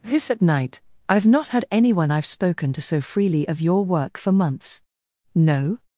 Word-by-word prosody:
This 275 +4 0
at 230 -4 -4
night. 145 -7 0 0.3
I've 205 +2 +2
not 280 +7 +4
had 245 -1 -1
anyone 210 -7 +2
I've 150 0 0
spoken 165 -7 -1
to 155 - -8
so 150 +1 +1
freely 165 -1 -1
of 160 -1 -5
your 180 +5 +1
Work 170 -7 -3
for 195 - -3
months." 175 -8 -1 0.5
"No?" 160 - +1
175 Hz, 180 wpm, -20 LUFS, 150-205 Hz, 0.5 s, not